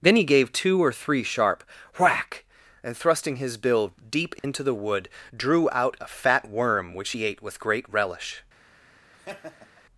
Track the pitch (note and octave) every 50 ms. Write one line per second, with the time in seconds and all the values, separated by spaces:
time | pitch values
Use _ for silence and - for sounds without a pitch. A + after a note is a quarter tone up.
0 | D3+ F3+ A3 A#3 F#3 C#3 C#3+ C#3 C3 - - - - F#3+ F#3+ F#3 E3+ C3+ - -
1 | - - D3 C3 A2 - - - A2 G2 F2 _ - _ - - - - _ -
2 | F#3 E3+ - - - _ - - _ _ _ _ _ _ _ _ - A#2+ A#2+ -
3 | - E3 D#3+ - - D#3+ C3+ B2 C#3 B2+ A#2 A2 G2 B2+ A#2+ A2+ G#2 F#2 - _
4 | - A2 C#3+ D3+ E3 E3+ - - - C#3 C3 - C#3 C#3 B2 G#2 G2+ G#2+ G#2 G2
5 | F#2 - - - - - - A2 - C3 D#3+ E3+ D#3+ - - B2+ B2 C3 - -
6 | - - - - - C3 B2+ C#3 - A2+ G#2 A2+ B2 A#2+ G#2+ G2+ F2+ F2 F2 F#2
7 | G2+ - - A#2 A2 G#2+ G2 - - G2+ - - - A2 G#2+ A#2 - - G2+ G#2+
8 | G#2 F#2 F2 - - - - - - _ _ _ _ _ _ _ _ _ _ _
9 | _ _ _ _ - F#3+ F#3+ - - D#3 - _ A2+ _ _ - _ _ _